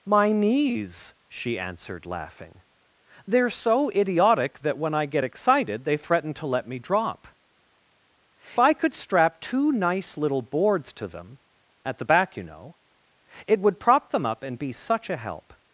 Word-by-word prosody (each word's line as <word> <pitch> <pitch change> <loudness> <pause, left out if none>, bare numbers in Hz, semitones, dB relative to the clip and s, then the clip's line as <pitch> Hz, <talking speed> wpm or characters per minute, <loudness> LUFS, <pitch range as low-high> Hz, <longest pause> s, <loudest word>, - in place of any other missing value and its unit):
"My 210 +1 +4
knees," 210 - 0
she 120 -3 -5
answered 90 -3 -10
laughing, - - -12 0.7
"they're 245 +3 +3
so 235 +7 +1
idiotic 200 0 +3
that 145 -1 -2
when 155 -1 -2
I 150 0 +1
get 145 -2 -1
excited 245 - +1
they 150 +1 0
threaten 155 0 -1
to 155 - -9
let 125 -2 -2
me 130 +2 -9
drop. 205 - -2 1.3
I 270 +5 +8
could 320 -2 -1
strap 165 -3 +2
two 275 - 0
nice 185 -5 -1
little 145 -3 -1
boards 165 - 0
to 105 - -9
them, 90 +10 -17 0.4
at - - -6
the - - -8
back, - - +4
you - - -9
know, - - -19 0.7
it 220 +1 +5
would 200 -1 +1
prop 250 +4 +4
them - - 0
up 110 +2 -4
and 130 -2 -8
be 135 0 -7
such 230 - -3
a - - -2
help - - -11
170 Hz, 165 wpm, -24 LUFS, 135-225 Hz, 1.3 s, I